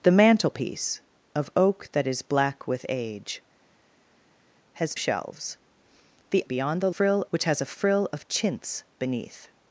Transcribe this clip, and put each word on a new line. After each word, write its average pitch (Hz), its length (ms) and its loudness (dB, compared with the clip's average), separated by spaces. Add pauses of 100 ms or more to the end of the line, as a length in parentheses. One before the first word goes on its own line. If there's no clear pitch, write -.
The 180 80 6
mantelpiece, 208 880 2 (360)
of 147 200 -2
oak 196 360 2
that 139 160 0
is 131 160 -4
black 139 420 0
with 127 240 -4
age, 113 540 -6 (1300)
has 160 200 -4
shelves, - 640 -6 (720)
the - 160 0
beyond 139 380 -2
the 190 100 0
frill, 196 420 0
which 170 140 -2
has 151 180 0
a - 100 -6
frill 196 400 0
of - 160 -10
chintz - 560 -6 (140)
beneath. - 500 -6 (220)